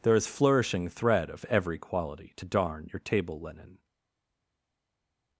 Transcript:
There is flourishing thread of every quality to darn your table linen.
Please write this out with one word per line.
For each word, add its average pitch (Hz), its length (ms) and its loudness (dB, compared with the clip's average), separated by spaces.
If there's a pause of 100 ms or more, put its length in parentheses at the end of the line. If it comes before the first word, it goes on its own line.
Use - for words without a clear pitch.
There 113 120 6
is 107 100 4
flourishing 123 640 2
thread 101 400 2
of 76 180 -12
every 87 300 0
quality 78 600 -6
to 90 80 -12
darn 85 480 -2
your 80 80 -8
table 85 400 -2
linen. 80 400 -14 (1600)